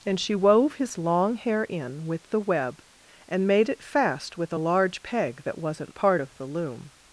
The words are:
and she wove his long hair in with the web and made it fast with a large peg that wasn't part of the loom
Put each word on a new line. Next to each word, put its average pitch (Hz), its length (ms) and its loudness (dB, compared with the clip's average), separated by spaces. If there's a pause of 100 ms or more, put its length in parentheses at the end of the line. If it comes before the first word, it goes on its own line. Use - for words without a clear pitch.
and 190 140 0
she 208 160 -2
wove 208 400 6
his - 220 -4
long 175 380 2
hair 220 280 -2
in 151 420 -8
with 165 240 -6
the 220 100 0
web 165 420 -2 (460)
and 190 200 0
made 202 220 4
it - 140 -6
fast 185 540 -2
with 170 140 -4
a 170 60 -4
large 180 460 0
peg 165 420 -4
that - 140 -6
wasn't 156 360 -8
part 185 280 2
of 135 160 -10
the 135 100 -10
loom 143 460 -8 (200)